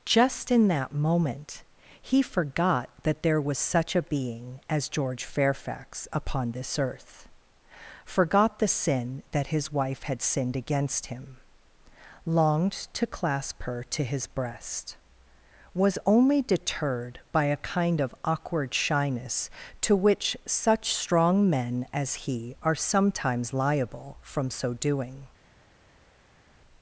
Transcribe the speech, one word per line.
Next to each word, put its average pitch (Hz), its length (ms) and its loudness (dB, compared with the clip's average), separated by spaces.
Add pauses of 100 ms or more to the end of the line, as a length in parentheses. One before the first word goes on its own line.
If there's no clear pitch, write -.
Just - 460 2
in 233 160 6
that 147 260 0
moment 147 680 0 (380)
he 269 220 2
forgot 156 680 0 (140)
that 156 180 0
there 156 200 4
was 139 180 -2
such - 360 0
a 180 60 4
being 123 680 -6
as 151 220 -2
George 131 340 -4
Fairfax 131 880 -4
upon 127 420 -2
this 127 260 -6
earth; - 480 -6 (760)
forgot 196 540 2
the 214 100 2
sin 131 540 -2 (100)
that 143 160 -2
his 156 240 -2
wife 135 320 -2
had 135 160 -4
sinned 127 360 -2
against 139 500 -2
him; 131 320 -12 (880)
longed 165 460 4
to - 340 -4
clasp - 560 -4
her 123 300 -4
to - 120 -2
his 131 220 -2
breast; - 720 -8 (760)
was 190 320 2
only 262 340 6
deterred 127 800 -2 (120)
by 151 140 4
a 143 120 2
kind 175 440 0
of 131 140 -2 (100)
awkward 160 480 -2
shyness 135 800 -2 (300)
to - 140 4
which 196 400 2 (120)
such - 480 0
strong 180 520 4
men 123 460 0
as - 320 -4
he 120 380 -4
are 160 120 2
sometimes 135 760 0
liable 135 680 -2
from 131 280 -4
so 123 220 -4
doing. 135 560 -4 (1500)